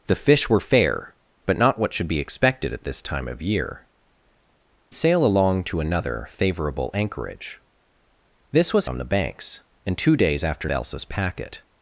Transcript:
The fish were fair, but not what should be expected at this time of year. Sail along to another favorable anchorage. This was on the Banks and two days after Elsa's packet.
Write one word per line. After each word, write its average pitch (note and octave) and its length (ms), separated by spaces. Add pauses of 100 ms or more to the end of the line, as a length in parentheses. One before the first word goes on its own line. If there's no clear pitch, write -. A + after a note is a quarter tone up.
The F#2+ 80
fish - 340
were G#2+ 100
fair, F2+ 540 (320)
but F#2+ 120
not A#2+ 220
what A2 140
should - 140
be D#2+ 120
expected D#2 540
at - 100
this C2+ 180
time C2+ 260
of B1+ 140
year. F#2 460 (1080)
Sail E3 300
along F#2+ 400
to E2+ 160
another D2+ 500
favorable D#2+ 640
anchorage. - 680 (920)
This E3 220
was G#3 120
on B1 140
the B1 60
Banks - 560 (260)
and F#2 100
two D#3+ 200
days D2+ 280
after D#2 260
Elsa's C2 340
packet. - 580 (200)